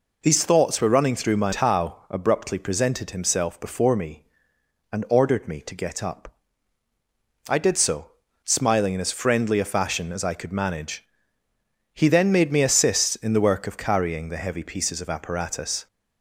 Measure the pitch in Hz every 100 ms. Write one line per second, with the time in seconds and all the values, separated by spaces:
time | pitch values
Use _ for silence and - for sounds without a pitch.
0 | _ _ 156 156 - 165 117 - 110 127
1 | 147 120 117 107 101 95 127 95 85 -
2 | _ 95 95 110 - 95 - 92 127 123
3 | 92 95 87 92 87 - - - 120 117
4 | 82 78 _ _ _ _ _ _ _ 107
5 | 104 120 135 120 - 76 - 92 87 -
6 | 98 - - _ _ _ _ _ _ _
7 | _ _ _ _ - 143 190 185 - 76
8 | - _ _ _ - - 123 110 98 92
9 | 90 - 131 120 110 104 98 104 92 -
10 | 85 90 92 85 87 98 98 82 76 -
11 | _ _ _ _ _ _ _ _ _ -
12 | 156 170 196 185 160 147 135 - 131 98
13 | - - 110 110 104 95 - - - 98
14 | 87 80 82 82 92 85 78 98 - 85
15 | 87 80 - 87 82 - - - - _
16 | _ _